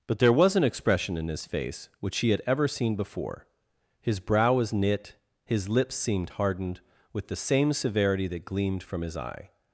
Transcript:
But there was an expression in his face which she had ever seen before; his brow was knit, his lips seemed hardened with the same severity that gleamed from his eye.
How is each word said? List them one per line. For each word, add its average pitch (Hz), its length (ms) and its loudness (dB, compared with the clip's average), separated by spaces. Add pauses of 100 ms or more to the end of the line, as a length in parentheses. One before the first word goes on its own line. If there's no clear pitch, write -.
But 110 120 -2
there 120 140 8
was 185 220 6
an 190 80 4
expression 98 540 0
in 80 100 -4
his 78 180 -6
face - 440 -6 (100)
which 98 160 -6
she 117 160 0
had 98 140 2
ever 139 220 0
seen 113 280 -2
before; 76 520 -8 (540)
his 107 180 -2
brow 110 340 2
was 123 200 0
knit, 101 420 0 (300)
his 101 240 -2
lips 123 260 0
seemed 95 360 -2
hardened 92 500 -4 (300)
with 104 160 -8
the 95 80 -6
same 143 360 0
severity 101 560 0
that 85 160 -6
gleamed 95 380 -2
from 85 200 -6
his 80 140 -6
eye. - 340 -10 (240)